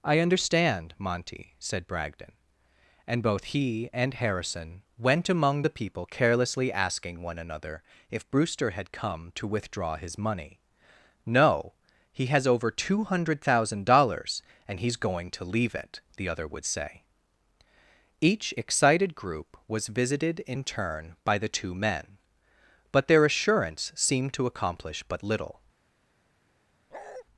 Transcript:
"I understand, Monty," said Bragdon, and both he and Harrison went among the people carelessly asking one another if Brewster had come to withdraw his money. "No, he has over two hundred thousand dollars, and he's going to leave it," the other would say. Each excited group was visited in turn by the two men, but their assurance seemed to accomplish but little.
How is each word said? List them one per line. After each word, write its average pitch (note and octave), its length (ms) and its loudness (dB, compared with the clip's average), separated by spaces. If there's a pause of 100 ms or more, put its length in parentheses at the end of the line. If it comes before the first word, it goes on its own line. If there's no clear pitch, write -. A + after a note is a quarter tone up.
"I D3+ 160 4
understand, E3 760 2
Monty," F2+ 640 -8
said - 280 -6
Bragdon, D#2+ 440 -6 (720)
and A#2+ 160 0
both G#2 240 2
he B2+ 480 0
and B2+ 220 0
Harrison F2+ 640 -4 (160)
went C3 320 4
among D3 340 4
the C3 80 2
people F#2+ 360 -6
carelessly B2 680 2
asking F2+ 500 -2
one E2+ 180 -8
another D#2 440 -10 (260)
if A2+ 220 -6
Brewster C#3 400 2
had F2+ 220 -10
come F2 420 -6
to - 120 -6
withdraw F#2+ 500 -4
his E2 200 -10
money. G#2 440 -4 (640)
"No, A#2 480 4 (400)
he C3 140 -2
has C3+ 200 4
over A#2+ 240 4
two G#3 340 0
hundred E3 360 0
thousand A2 440 2
dollars, B2 560 4 (280)
and G2+ 100 -6
he's A#2 160 0
going F2+ 360 -4
to - 140 -10
leave A2+ 300 0
it," - 240 -10 (160)
the F#2+ 140 -4
other D#2+ 180 -4
would D2+ 180 -10
say. - 380 -6 (1160)
Each F#3+ 340 2
excited D#3+ 600 2
group D#2+ 420 -10 (100)
was G#2+ 200 -4
visited C#3+ 540 0
in C3 220 -6
turn D#2+ 520 -6 (100)
by G#2 140 2
the G#2+ 100 -2
two - 240 -4
men, F#2+ 460 -4 (720)
but C#3 160 4
their D#3 180 8
assurance C#3+ 720 0
seemed C3+ 400 0
to C3 100 -2
accomplish F2 640 -4
but - 140 -4
little. G2+ 400 -4 (1700)